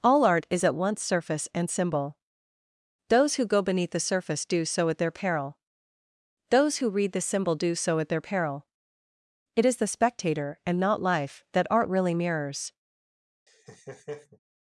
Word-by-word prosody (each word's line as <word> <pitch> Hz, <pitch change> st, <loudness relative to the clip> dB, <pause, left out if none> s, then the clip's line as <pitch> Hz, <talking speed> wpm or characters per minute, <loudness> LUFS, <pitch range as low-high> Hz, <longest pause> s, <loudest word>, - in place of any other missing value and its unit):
All 255 Hz, +2 st, +7 dB
art 170 Hz, -6 st, +4 dB
is 180 Hz, 0 st, -1 dB
at 180 Hz, -, +4 dB
once 200 Hz, +4 st, -2 dB
surface 165 Hz, -4 st, -2 dB
and 170 Hz, 0 st, -2 dB
symbol. 150 Hz, -6 st, -2 dB, 0.9 s
Those 270 Hz, +6 st, +5 dB
who 255 Hz, -, 0 dB
go 205 Hz, -1 st, +3 dB
beneath 185 Hz, -3 st, -1 dB
the 175 Hz, -, -2 dB
surface 170 Hz, -3 st, -1 dB
do 170 Hz, -3 st, 0 dB
so 165 Hz, +1 st, +1 dB
at 160 Hz, -, -2 dB
their 170 Hz, -1 st, 0 dB
peril. 155 Hz, -8 st, -3 dB, 0.9 s
Those 285 Hz, +4 st, +4 dB
who 250 Hz, -, 0 dB
read 200 Hz, -2 st, -1 dB
the 185 Hz, -, -2 dB
symbol 190 Hz, -2 st, 0 dB
do 170 Hz, +2 st, -1 dB
so 170 Hz, -1 st, 0 dB
at 155 Hz, -, -3 dB
their 160 Hz, -2 st, -2 dB
peril. 155 Hz, -6 st, -3 dB, 0.9 s
It 230 Hz, -, +4 dB
is 255 Hz, -2 st, +3 dB
the 220 Hz, -3 st, 0 dB
spectator, 165 Hz, -11 st, -1 dB
and 175 Hz, 0 st, 0 dB
not 200 Hz, +1 st, +1 dB
life, 165 Hz, -7 st, -1 dB
that 180 Hz, -1 st, +2 dB
art 225 Hz, +2 st, +2 dB
really 185 Hz, -2 st, +1 dB
mirrors. 160 Hz, -5 st, -3 dB
180 Hz, 165 wpm, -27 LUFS, 160-200 Hz, 0.9 s, All